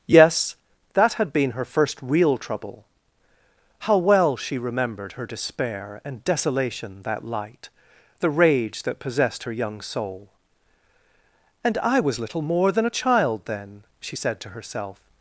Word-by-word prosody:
Yes, 160 0 +8 0.4
that 225 +4 +5
had 220 -9 -1
been 140 -3 +2
her 125 +2 -5
first 150 +1 0
real 145 +1 +3
trouble, - - -9 0.9
How 210 -2 +3
well 180 -7 +5
she 135 - -4
remembered 120 -6 -4
her - - -8
despair 105 -4 -6
and 130 -6 -10
desolation 130 - -2
that 110 0 -4
light, 110 -2 -8 0.5
the 175 - +2
rage 145 - +3
that - - -4
possessed - - -1
her 120 - -6
young 110 -3 -5
soul. 95 -1 -7 1.3
"And 240 -1 +1
I 255 +3 +3
was 130 -4 0
little 135 +9 -5
more 175 +5 +2
than 225 +2 +2
a 235 - +1
child, 225 - +2
then," 100 -1 -9 0.2
she - - -8
said - - -3
to - - -10
herself. 100 -2 -9
130 Hz, 150 wpm, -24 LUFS, 110-170 Hz, 1.3 s, Yes